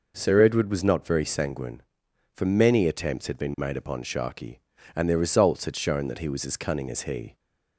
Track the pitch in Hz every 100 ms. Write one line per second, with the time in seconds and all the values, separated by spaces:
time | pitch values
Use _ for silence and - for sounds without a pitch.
0 | _ - - 98 110 113 104 98 98 85
1 | - 82 76 - 71 65 62 58 _ _
2 | _ _ _ - 95 101 117 120 85 -
3 | 80 62 - 67 71 69 71 69 71 64
4 | 60 71 62 - 58 60 _ _ - -
5 | 85 82 85 117 95 73 - - - 73
6 | 69 60 78 69 67 - - 76 65 -
7 | - 64 55 _ _ _ _